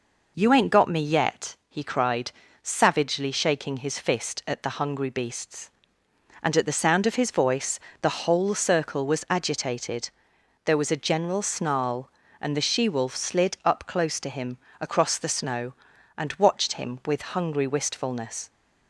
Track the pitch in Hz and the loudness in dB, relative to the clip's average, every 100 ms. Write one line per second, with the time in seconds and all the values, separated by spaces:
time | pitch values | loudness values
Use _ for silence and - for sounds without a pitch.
0 | _ _ _ - 220 269 180 - - 165 | _ _ _ 2 6 6 8 6 6 0
1 | 151 156 127 - - - _ 151 143 143 | 2 2 2 -2 -14 -14 _ -10 -4 0
2 | 123 120 123 - _ _ - - 208 156 | 0 0 -6 -14 _ _ -8 4 4 4
3 | 143 - 139 131 165 143 - 131 135 - | 0 -2 -4 0 0 0 -4 -6 -6 -4
4 | - 117 - - - 143 135 - 143 139 | -2 -2 -2 -8 -6 -4 -6 -4 -4 -2
5 | 135 127 120 - - - - _ _ _ | -4 -4 -6 -8 -12 -14 -18 _ _ _
6 | _ _ _ - - 160 147 - 160 175 | _ _ _ -4 2 2 2 0 2 4
7 | 214 233 247 - 131 135 - - - - | 2 0 0 2 2 0 -4 -8 -10 -2
8 | - - - 170 196 202 - 170 151 143 | -2 -2 2 2 2 0 2 2 0 -4
9 | 135 156 - 180 - 143 135 120 - 120 | 0 -2 0 -2 0 -4 -4 -6 -6 -6
10 | - _ _ _ _ _ - 156 151 151 | -8 _ _ _ _ _ 0 2 2 -2
11 | - 160 170 196 202 - 160 139 127 123 | 0 0 0 -2 -4 -2 0 2 0 -2
12 | 131 _ _ _ 147 147 - - 233 147 | -8 _ _ _ -4 -2 0 2 2 2
13 | 127 - - 175 185 - - - - 180 | -2 -2 -2 0 0 0 0 0 -2 -2
14 | 160 - 139 135 123 127 _ - 131 - | -2 -2 -6 -6 -8 -8 _ -14 -2 0
15 | 156 - - - 135 120 123 - _ _ | 0 0 -2 -4 -4 -4 -6 -12 _ _
16 | _ - 147 - 196 - - - 127 127 | _ -8 -8 4 4 4 -6 -4 -8 -6
17 | - 147 - 185 170 143 135 143 - - | -4 -4 -2 -4 -2 0 0 0 -4 -4
18 | 131 123 113 - - _ _ _ | -6 -4 -8 -10 -14 _ _ _